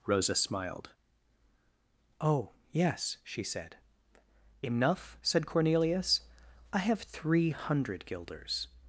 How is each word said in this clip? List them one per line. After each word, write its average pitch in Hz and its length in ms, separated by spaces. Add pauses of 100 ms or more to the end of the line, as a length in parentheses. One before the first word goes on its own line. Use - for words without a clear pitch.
Rosa 98 260
smiled. - 580 (1300)
"Oh, 147 340 (180)
yes!" 156 520
she - 200
said. - 340 (840)
"Enough?" 123 580
said 160 240
Cornelius. 165 760 (520)
"I 196 60
have 208 240
three 165 480
hundred 127 560
guilders." 85 640 (200)